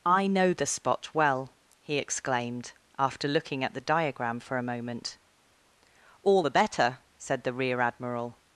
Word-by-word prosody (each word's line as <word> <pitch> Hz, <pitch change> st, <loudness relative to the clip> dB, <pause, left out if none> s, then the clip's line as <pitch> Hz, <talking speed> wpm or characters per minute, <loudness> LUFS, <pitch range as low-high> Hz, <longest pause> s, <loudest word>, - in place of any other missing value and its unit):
"I 185 Hz, +3 st, +6 dB
know 185 Hz, -2 st, +4 dB
the 140 Hz, -, -1 dB
spot 125 Hz, -2 st, -1 dB
well," 135 Hz, -4 st, +2 dB, 0.3 s
he 145 Hz, -2 st, -2 dB
exclaimed, 120 Hz, -3 st, -2 dB, 0.3 s
after 135 Hz, +2 st, 0 dB
looking 145 Hz, -3 st, 0 dB
at -, -, -5 dB
the 135 Hz, -, -7 dB
diagram 130 Hz, -5 st, 0 dB
for 125 Hz, +2 st, -5 dB
a 125 Hz, 0 st, -3 dB
moment. 120 Hz, -1 st, -6 dB, 1.1 s
"All 195 Hz, -1 st, +6 dB
the -, -, +1 dB
better," 130 Hz, -, +3 dB, 0.2 s
said 135 Hz, -4 st, -4 dB
the 130 Hz, -, -1 dB
rear 125 Hz, -1 st, 0 dB
admiral. 120 Hz, -1 st, -2 dB
130 Hz, 155 wpm, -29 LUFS, 120-155 Hz, 1.1 s, I